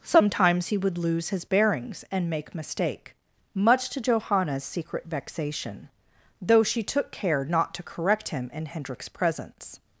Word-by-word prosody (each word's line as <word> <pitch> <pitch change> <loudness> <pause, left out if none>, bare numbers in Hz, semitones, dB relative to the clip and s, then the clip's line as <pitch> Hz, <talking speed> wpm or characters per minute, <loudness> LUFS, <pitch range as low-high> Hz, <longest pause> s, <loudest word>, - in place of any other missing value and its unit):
Sometimes 180 -4 +5
he 210 - 0
would 195 -2 -1
lose 165 -1 0
his 190 -3 -3
bearings, 195 - +1
and 185 -3 -1
make 155 +1 -5
mistake, 155 -2 -4 0.4
much 240 +6 +4
to 275 - -5
Johanna's 200 - +1
secret 165 +4 -5
vexation, 150 -1 -6 0.5
though 225 +4 +7
she 230 +2 0
took 285 +7 -1
care 155 -9 0
not 165 +3 +1
to 175 - -7
correct 205 +6 0
him 130 -7 -5
in 155 +1 -6
Hendrik's 145 -6 -8
presence. - - -4
175 Hz, 150 wpm, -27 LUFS, 155-205 Hz, 0.5 s, though